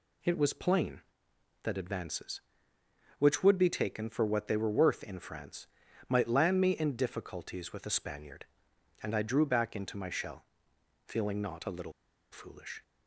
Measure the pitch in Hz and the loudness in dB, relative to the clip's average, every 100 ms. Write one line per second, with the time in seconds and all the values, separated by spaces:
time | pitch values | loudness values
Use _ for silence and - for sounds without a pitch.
0 | _ _ - 160 147 - - 185 92 67 | _ _ -2 2 2 2 2 2 2 -6
1 | _ _ _ _ _ _ - 95 90 98 | _ _ _ _ _ _ -4 -2 -2 -4
2 | 87 - - - _ _ _ _ _ _ | -4 -8 -8 -14 _ _ _ _ _ _
3 | _ _ 147 - 190 190 180 - 104 - | _ _ 4 6 4 6 2 2 -2 -2
4 | 110 - 107 104 - 107 110 107 156 - | -6 0 2 2 0 0 2 4 4 2
5 | - 92 - 76 73 - - _ _ - | -8 -10 -10 -12 -12 -14 -16 _ _ -20
6 | - 123 117 123 165 190 185 175 156 123 | 2 2 4 4 4 4 2 2 -2 0
7 | 127 113 - 90 - 92 85 101 107 - | -2 -2 -6 -10 -6 -8 -8 -10 -4 -4
8 | - 73 73 67 - _ _ _ _ _ | -4 -10 -12 -16 -18 _ _ _ _ _
9 | 110 107 107 131 147 123 117 104 101 101 | -2 -2 2 2 4 2 0 -4 -6 -6
10 | 92 - 82 - _ _ _ _ _ _ | -6 -6 -8 -10 _ _ _ _ _ _
11 | - 117 104 101 101 80 - 90 113 - | -6 -2 -2 -2 -4 -6 -8 -6 -10 -12
12 | _ _ _ - 92 - - - _ _ | _ _ _ -18 -16 -14 -14 -14 _ _